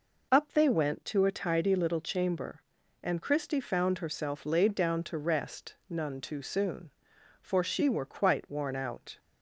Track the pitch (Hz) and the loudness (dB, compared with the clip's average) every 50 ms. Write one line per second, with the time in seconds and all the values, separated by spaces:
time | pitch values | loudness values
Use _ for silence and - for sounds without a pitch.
0 | _ _ _ _ _ _ 254 294 294 _ - 302 311 294 214 160 143 147 147 - | _ _ _ _ _ _ 2 2 2 _ 2 4 4 6 4 4 2 2 0 -4
1 | _ - - 202 190 196 196 - - 185 165 165 165 196 190 185 175 165 170 165 | _ -2 2 2 2 2 0 -2 -2 0 0 2 2 2 2 2 2 0 0 -2
2 | 160 - - 180 180 180 175 156 127 - - - _ _ _ _ _ _ _ _ | -4 -4 -2 0 0 0 0 -2 -4 -8 -10 -14 _ _ _ _ _ _ _ _
3 | - 165 175 170 - - 285 320 - - 302 277 254 - 190 180 180 185 185 - | -4 -4 -4 -2 0 0 0 0 0 -2 -4 -4 -2 -2 -2 0 2 0 0 -2
4 | 180 156 - - 151 143 143 - - 151 156 170 190 220 202 - 170 165 165 165 | -4 -8 -6 -4 -4 -4 -4 -4 -4 0 2 4 2 2 2 2 0 0 0 -2
5 | 165 - - 156 147 165 165 139 - - - - _ - - _ _ _ 170 165 | -4 -4 -6 -4 -2 0 0 0 -2 -6 -12 -16 _ -18 -20 _ _ _ -6 -4
6 | 156 147 135 135 - - 151 143 135 - - 190 202 190 147 65 - 151 _ _ | -4 -4 -6 -8 -8 -8 -8 -8 -8 -4 -2 0 0 0 -2 -6 -12 -16 _ _
7 | _ _ _ _ - - _ _ _ - - 185 175 - - - 277 285 220 151 | _ _ _ _ -20 -20 _ _ _ 0 0 0 0 0 -2 0 2 2 2 0
8 | 135 - - - 202 190 151 113 - _ 139 147 143 139 131 135 135 123 - - | -2 -6 -4 0 2 2 2 2 -2 _ -6 -4 -4 -2 -2 -2 -4 -4 -6 -8
9 | _ - - _ _ _ _ _ | _ -18 -18 _ _ _ _ _